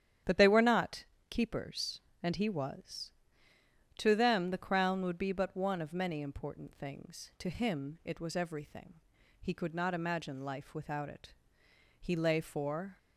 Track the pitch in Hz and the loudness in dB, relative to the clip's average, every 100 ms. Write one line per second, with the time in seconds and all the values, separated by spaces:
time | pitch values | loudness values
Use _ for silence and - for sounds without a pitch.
0 | _ _ - 185 202 214 233 220 - - | _ _ -2 8 10 10 8 4 2 -8
1 | - _ _ - 226 - - - - - | -16 _ _ -2 0 -2 -6 -8 -8 -8
2 | _ _ 175 170 214 170 135 185 - - | _ _ -4 -2 -2 -2 -4 -8 -14 -14
3 | - _ _ _ _ _ _ _ _ - | -14 _ _ _ _ _ _ _ _ 0
4 | 220 208 240 214 175 185 - 190 185 190 | 2 4 4 4 0 -4 0 2 2 0
5 | 185 175 190 185 185 185 190 185 151 175 | -2 -2 -2 0 -2 -2 -2 -2 -4 -2
6 | 185 151 143 - 147 - 151 - 143 139 | -2 -2 -6 -8 -10 -10 -16 -10 -10 -10
7 | - - - _ 185 - 240 151 139 160 | -16 -18 -18 _ -8 -2 -2 -2 -6 -10
8 | - 165 165 175 175 156 147 - - 165 | -10 -8 -4 -4 -4 -6 -10 -18 -18 -20
9 | _ _ _ _ - 175 170 170 180 175 | _ _ _ _ -6 -4 -4 -2 -2 -2
10 | 170 170 160 135 139 135 - 156 151 147 | -2 -4 -4 -8 -6 -8 -8 -10 -4 -4
11 | 143 - - - _ _ _ _ _ _ | -4 -10 -20 -20 _ _ _ _ _ _
12 | - 170 165 160 - 151 143 151 196 185 | -4 2 4 2 0 -4 -2 -4 -6 -14
13 | _ | _